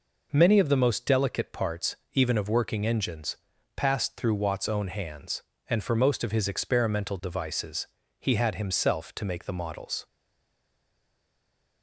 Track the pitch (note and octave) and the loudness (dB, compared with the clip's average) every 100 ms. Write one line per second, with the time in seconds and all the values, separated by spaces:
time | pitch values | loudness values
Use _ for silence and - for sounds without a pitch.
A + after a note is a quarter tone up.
0 | _ _ _ C#3+ F3+ G#3 D3+ C3+ B2 - | _ _ _ 6 8 8 6 4 4 2
1 | - C3 C3+ - - - F2+ E2 - - | 2 2 2 -2 -6 -2 -4 -2 -6 -8
2 | _ - B2 A2+ G2+ A#2 A2+ G#2+ A2 A#2 | _ 0 2 2 2 0 0 -2 0 0
3 | F#2 D#2+ D2+ - _ _ _ - C#3 C3+ | -2 -6 -10 -12 _ _ _ -2 0 0
4 | - - A#2 G#2 G2+ G2 - G#2 G2 G2+ | -4 -2 0 0 0 -2 -2 -2 -4 -6
5 | E2+ D2+ F2+ - _ _ _ A2+ - A2+ | -8 -10 -10 -10 _ _ _ -4 0 2
6 | C3+ C3+ A2+ A2 G2+ - - B2 A2+ G#2 | 2 2 -2 -2 -2 -6 -2 0 2 -2
7 | G2+ G2 F#2 F2 D#2+ - D#2+ D2+ - _ | -2 -6 -4 -4 -6 -8 -8 -10 -12 _
8 | _ _ - G#2+ A#2 G2 G2 - C3+ E2+ | _ _ -2 2 0 -2 -4 0 0 -2
9 | - - G2+ F2+ - F#2 E2 - - - | -6 -6 -4 -4 -6 -6 -6 -8 -10 -10
10 | - _ _ _ _ _ _ _ _ _ | -10 _ _ _ _ _ _ _ _ _
11 | _ _ _ _ _ _ _ _ | _ _ _ _ _ _ _ _